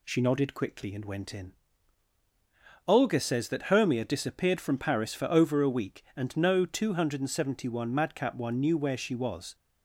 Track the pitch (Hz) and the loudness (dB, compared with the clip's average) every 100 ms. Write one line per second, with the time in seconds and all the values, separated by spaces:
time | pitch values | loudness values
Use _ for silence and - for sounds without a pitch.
0 | - - 123 139 139 - 135 - 101 104 | -2 0 2 2 0 -2 -6 -6 -10 -8
1 | 101 98 98 104 92 _ _ _ _ _ | -8 -8 -8 -10 -14 _ _ _ _ _
2 | _ _ _ _ _ _ - - - 220 | _ _ _ _ _ _ -20 -10 4 6
3 | 254 147 - 120 107 131 - 202 208 117 | 6 2 0 -2 -2 -6 2 4 4 2
4 | 110 - - - 185 185 - 135 - 117 | 0 -2 -4 -2 -2 -2 -2 -2 0 -2
5 | 113 - 135 165 160 147 143 123 92 - | -2 -4 2 4 4 4 2 0 -4 -10
6 | _ - 131 160 175 190 180 - 220 175 | _ -6 -4 2 2 2 0 -2 -2 0
7 | 160 139 135 - 139 127 123 117 117 135 | -2 -2 -4 -2 -2 -2 -4 -4 -2 0
8 | 143 - 131 123 117 120 147 165 143 131 | -2 -2 -6 -4 -4 0 0 2 0 -4
9 | - 120 123 87 - - _ _ | -6 -4 -4 -6 -12 -20 _ _